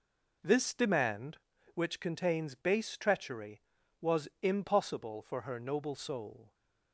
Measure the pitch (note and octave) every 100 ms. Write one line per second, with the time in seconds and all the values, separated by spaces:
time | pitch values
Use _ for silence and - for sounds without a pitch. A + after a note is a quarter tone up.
0 | _ _ _ _ D#3 B3 - - A#3+ E3
1 | A#2+ G2+ C3+ - _ _ _ - E3+ -
2 | F3+ D#3+ F3+ D#3+ D#3 C3 F3 A3 G#3+ -
3 | G#3+ F#3+ - A#2+ G#2+ G#2 _ _ _ _
4 | E3 E3 C#3+ _ F#3+ G3+ F3+ G#3 - C3+
5 | A#2 G#2+ - C3 A2+ A#2+ B2 D3 D3 C3+
6 | - C3 G#2+ A2 A2 _ _ _ _